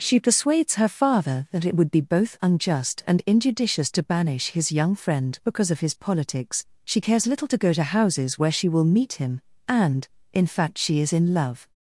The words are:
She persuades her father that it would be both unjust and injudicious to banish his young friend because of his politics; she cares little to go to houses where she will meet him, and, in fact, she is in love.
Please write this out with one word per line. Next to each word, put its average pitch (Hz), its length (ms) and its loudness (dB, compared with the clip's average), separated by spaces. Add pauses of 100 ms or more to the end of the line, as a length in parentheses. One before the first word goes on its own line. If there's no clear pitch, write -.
She - 180 2
persuades 311 560 2
her 220 120 2
father 160 640 0
that 170 120 -4
it 175 120 -2
would 165 160 2
be 160 100 2
both 175 400 -2
unjust 170 640 0
and 180 220 2
injudicious 226 640 0
to 180 100 -2
banish 160 480 -2
his 165 220 -4
young 156 240 0
friend 135 480 -2
because 214 260 -2
of 160 120 -2
his 160 120 -2
politics; 143 720 -4 (180)
she - 180 -2
cares 226 280 0
little 277 220 -4
to 233 80 0
go 175 160 2
to 156 100 0
houses 147 560 0
where 156 100 2
she 175 200 0
will 160 160 2
meet 220 280 2
him, 127 280 -4 (260)
and, 160 400 0 (240)
in 180 160 2
fact, 160 300 -2
she 147 240 0
is 151 100 0
in 175 220 2
love. 131 340 -4 (220)